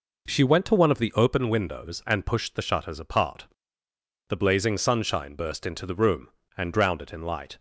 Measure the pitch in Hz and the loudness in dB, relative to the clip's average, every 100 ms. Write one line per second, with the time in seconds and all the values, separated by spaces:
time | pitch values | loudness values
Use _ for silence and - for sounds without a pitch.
0 | _ _ - - 131 160 - 208 160 139 | _ _ -6 2 4 4 4 4 4 4
1 | 110 - 123 135 123 113 87 64 73 85 | 0 4 4 2 0 0 -2 -8 -10 -10
2 | - 107 - 113 - - - 85 85 76 | -2 -2 0 -4 -2 -8 -2 -4 -4 -12
3 | 80 110 85 - - _ _ _ _ _ | -2 0 0 -4 -20 _ _ _ _ _
4 | _ _ _ 87 98 98 110 101 - 117 | _ _ _ 0 2 2 2 0 0 0
5 | 107 85 69 73 80 78 92 82 92 90 | 0 -4 -6 -8 -6 -6 -8 -8 -8 0
6 | 110 78 62 _ _ - 87 104 98 85 | 2 2 -6 _ _ -8 -2 2 2 0
7 | - 80 85 80 69 - | -6 -10 -6 -8 -10 -18